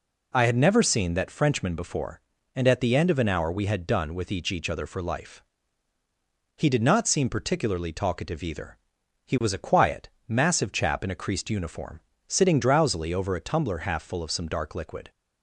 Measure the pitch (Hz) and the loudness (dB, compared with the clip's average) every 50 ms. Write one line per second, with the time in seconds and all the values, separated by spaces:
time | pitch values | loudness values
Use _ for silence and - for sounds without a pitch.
0 | _ _ _ _ _ _ - 127 120 120 120 120 139 180 208 240 214 - - 123 | _ _ _ _ _ _ 0 2 2 4 4 4 4 6 6 4 2 4 2 0
1 | 92 87 85 92 90 - - - 147 147 139 - - 92 82 78 85 - - 85 | 0 0 0 -2 -2 -4 -2 0 2 2 2 0 -2 -4 -4 -4 -6 -6 -4 -6
2 | 67 50 - - _ _ _ _ _ _ _ 131 127 127 127 - - 117 120 139 | -6 -6 -10 -16 _ _ _ _ _ _ _ 2 4 4 4 4 2 2 2 4
3 | 165 180 165 131 120 104 95 85 80 82 87 101 101 95 107 92 85 - 117 95 | 4 2 2 2 2 2 2 2 0 0 -2 -2 -2 -2 -2 -2 0 0 0 0
4 | 78 73 82 90 90 - 104 90 78 - 101 85 - - 82 82 78 - - 95 | 0 -2 -4 -6 -4 -4 -4 -6 -4 -4 -6 -4 -4 -4 -4 -4 -6 -6 -6 -6
5 | 87 87 80 - - - - - _ _ _ _ _ _ _ _ _ _ _ _ | -4 -4 -6 -6 -8 -16 -20 -20 _ _ _ _ _ _ _ _ _ _ _ _
6 | _ _ _ _ _ _ _ _ _ _ _ - - 147 127 113 110 135 185 233 | _ _ _ _ _ _ _ _ _ _ _ 0 0 2 2 4 4 4 4 4
7 | - - - 156 135 113 - 107 - - 139 - - 110 95 87 85 85 80 - | 2 0 0 0 0 -2 -2 -4 -4 -4 -4 -2 -2 -2 -2 -2 -4 -6 -4 -2
8 | 104 92 87 - 85 78 90 78 90 82 76 - - - - _ _ _ _ _ | -2 -2 -2 -4 -6 -8 -8 -6 -6 -8 -6 -8 -10 -14 -16 _ _ _ _ _
9 | _ _ _ _ _ - 139 123 117 104 95 95 - - - 175 123 80 69 - | _ _ _ _ _ -4 -2 0 0 -2 -2 -4 -2 2 4 4 4 4 2 -6
10 | - - _ _ _ - 110 123 143 180 170 - 127 104 - - - 80 73 - | -12 -20 _ _ _ -2 0 2 2 2 2 0 -2 -2 -2 -2 0 0 0 -2
11 | - 95 90 - - - 101 87 - - 110 101 85 80 - - 73 - 69 78 | -4 -6 -6 -6 -4 -4 -4 -4 -4 -4 -4 -4 -4 -6 -8 -10 -12 -12 -14 -18
12 | _ _ _ _ _ _ - - 190 185 165 131 113 123 139 156 165 131 92 82 | _ _ _ _ _ _ 0 2 4 4 4 4 4 4 4 6 4 2 0 -2
13 | 80 82 85 95 92 98 92 85 - - - 160 156 113 90 82 - 98 85 - | -2 -2 -2 -2 -2 -2 -4 -4 -4 -2 -2 -2 0 -2 -4 -4 -4 -4 -4 -4
14 | - - - 87 82 76 - - 87 80 90 82 78 - - 90 78 - - - | -4 -6 -6 -6 -6 -4 -6 -6 -4 -4 -4 -4 -6 -6 -6 -8 -8 -8 -10 -14
15 | - - _ _ _ _ _ _ | -14 -14 _ _ _ _ _ _